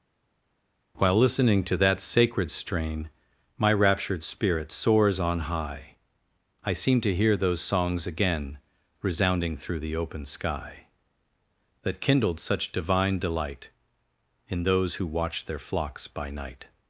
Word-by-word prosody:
While 95 +1 +4
listening 125 -5 +5
to 90 0 0
that 95 0 +4
sacred 115 -4 +3
strain, 80 -1 -4 0.5
My 105 - +4
raptured 100 -4 +2
spirit 80 -5 -1
soars 105 -4 +4
on 85 -1 0
high; 75 -3 -6 0.7
I - - 0
seem 130 -2 +2
to 100 -4 +1
hear 105 +3 +3
those 90 -3 0
songs 90 -3 0
again 80 -5 -2 0.4
Resounding 90 -4 0
through 80 +3 -5
the 80 +1 -5
open 80 -2 -5
sky, 70 - -5 1.0
That - - -4
kindled 110 -12 +2
such - - 0
divine 95 0 +1
delight, 80 -6 -4 0.8
In 85 -1 -3
those 95 0 +2
who 95 - -3
watched 85 +1 -3
their - - -5
flocks - - -5
by 75 -1 -8
night. 70 -2 -11
90 Hz, 130 wpm, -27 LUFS, 80-100 Hz, 1.0 s, listening